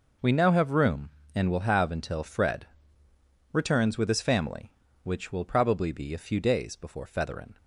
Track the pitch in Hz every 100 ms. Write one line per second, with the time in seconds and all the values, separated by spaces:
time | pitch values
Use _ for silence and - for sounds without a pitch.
0 | _ _ 123 139 180 175 147 143 135 71
1 | 73 - - 101 92 90 107 101 85 82
2 | - 80 78 - 90 - - - _ _
3 | _ _ _ _ _ 151 - 139 110 107
4 | 107 110 - 117 78 50 - _ _ _
5 | 92 90 - 92 85 123 117 95 87 -
6 | 71 80 - 104 110 110 60 - 80 -
7 | 67 - 76 64 - -